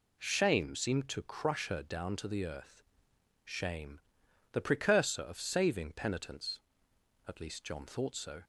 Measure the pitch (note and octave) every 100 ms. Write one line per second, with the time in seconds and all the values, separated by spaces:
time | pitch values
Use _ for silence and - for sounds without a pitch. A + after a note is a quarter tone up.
0 | _ _ - - G3+ B2 C#2+ C#2 - C3+
1 | C3 - - - D3+ D3+ - D#2+ C#2+ E2
2 | F2 G2+ G2+ G#2 F2 C#2 - - _ _
3 | _ _ _ _ - - F#2 E2 D2 D2
4 | _ _ _ _ _ A#2+ - D3 - G#3
5 | - - - - - - F3 F#2 D#2 -
6 | A2+ F2 - C#2 - - _ _ _ _
7 | _ _ - - E2 - - D2+ C#2+ -
8 | C3+ - - D2